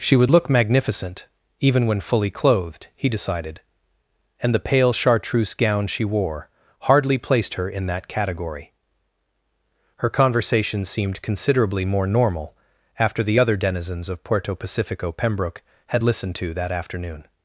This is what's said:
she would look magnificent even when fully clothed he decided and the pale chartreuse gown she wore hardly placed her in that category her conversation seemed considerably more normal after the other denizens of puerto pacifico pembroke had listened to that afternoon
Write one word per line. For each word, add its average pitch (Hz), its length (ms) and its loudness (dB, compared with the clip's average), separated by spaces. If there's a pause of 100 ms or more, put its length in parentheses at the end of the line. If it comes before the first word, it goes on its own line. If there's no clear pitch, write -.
she - 120 4
would 123 160 4
look 165 200 4
magnificent 113 760 0 (320)
even 127 260 2
when 107 140 0
fully 104 320 0
clothed 95 640 0
he - 140 -2
decided 85 500 -4 (800)
and 123 140 2
the 104 120 -2
pale 127 260 4
chartreuse 117 600 2
gown 104 340 0
she - 180 -4
wore 95 420 -4 (360)
hardly 135 340 4
placed 123 380 0
her 92 140 -4
in 95 180 -4
that 90 200 -4
category 87 640 -6 (1300)
her 120 120 -2
conversation 113 760 0
seemed 95 360 -4
considerably 104 640 0
more 98 240 0
normal 98 480 0 (420)
after 113 280 0
the 107 160 4
other 113 160 4
denizens 90 520 -4
of 90 140 -8
puerto 101 320 -2
pacifico 90 580 -4
pembroke 98 520 -4 (240)
had 117 160 0
listened 113 340 0
to 85 180 -4
that 87 200 -4
afternoon 85 520 -8 (180)